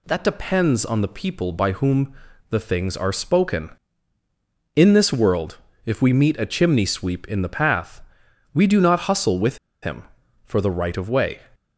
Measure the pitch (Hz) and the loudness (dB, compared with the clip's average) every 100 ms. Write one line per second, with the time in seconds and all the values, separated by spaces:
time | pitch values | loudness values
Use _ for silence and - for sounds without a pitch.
0 | - 170 214 - - 185 175 117 - 113 | -6 -2 -2 -4 -4 0 2 0 0 -2
1 | 101 - 190 - 90 87 98 95 139 135 | -2 -4 -8 -4 -6 -2 -2 0 0 0
2 | 139 - - - _ 110 - 90 92 - | -2 -8 -20 -20 _ -6 -2 -4 -2 -4
3 | 95 - - 180 180 82 78 - _ _ | -4 -4 0 0 0 -4 -8 -18 _ _
4 | _ _ _ _ _ _ _ - 190 202 | _ _ _ _ _ _ _ 4 6 6
5 | 208 131 107 87 78 - _ _ - 107 | 2 2 2 0 -6 -14 _ _ -8 0
6 | 127 127 147 151 107 - 170 135 95 - | 2 4 2 0 -6 0 2 2 0 -4
7 | 92 90 - 104 92 - 151 101 82 - | -6 -6 -6 -4 -4 -2 -2 -2 -6 -20
8 | - _ _ _ _ 143 196 202 175 175 | -20 _ _ _ _ 0 4 4 4 2
9 | - 196 - 92 113 - _ _ - 60 | 0 -2 0 0 -2 -4 _ _ -10 -10
10 | - _ _ _ _ 107 98 87 87 87 | -16 _ _ _ _ -2 -2 -2 -4 -4
11 | 92 131 98 - - _ _ | -4 -2 -2 -6 -20 _ _